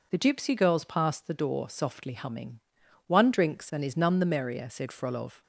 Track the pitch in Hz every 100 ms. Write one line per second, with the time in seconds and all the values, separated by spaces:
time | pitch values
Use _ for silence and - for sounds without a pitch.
0 | _ 185 262 285 - 254 185 170 - 170
1 | 160 - - 156 147 135 - - 139 -
2 | 135 120 131 117 123 120 _ _ _ _
3 | _ 180 240 240 160 - - 151 139 160
4 | 170 185 180 151 127 123 120 - 131 -
5 | 127 123 117 -